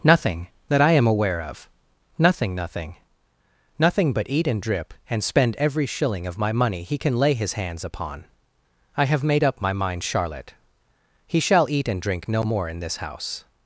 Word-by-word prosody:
'Nothing, 95 - +5 0.2
that 140 -1 +4
I 155 +3 +7
am 145 -6 +6
aware 105 -6 +2
of.' 75 -4 -12 0.5
'Nothing 160 - +3
nothing! 85 -1 -7 0.8
Nothing 170 -1 +3
but 110 +1 -2
eat 155 +4 0
and 110 -9 0
drip, 95 -7 -4
and 110 -3 -2
spend 125 -6 +3
every 150 0 +1
shilling 110 - -2
of 90 -1 -7
my 105 0 0
money 115 -6 0
he 145 +11 -3
can 140 -4 0
lay 140 +3 +4
his 105 -5 -2
hands 90 -7 -6
upon. - - -9 0.7
I 145 - +4
have 145 0 +1
made 150 0 +3
up 135 -5 +1
my 95 -1 0
mind, 95 -3 -3
Charlotte. 75 -7 -3 0.7
He 165 - +2
shall 165 -2 +5
eat 145 -2 -1
and 95 - -2
drink 90 -2 -4
no 110 0 0
more 110 -5 -1
in 80 +1 -8
this 85 -1 -4
house.' - - -7
110 Hz, 190 wpm, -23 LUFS, 90-145 Hz, 0.8 s, I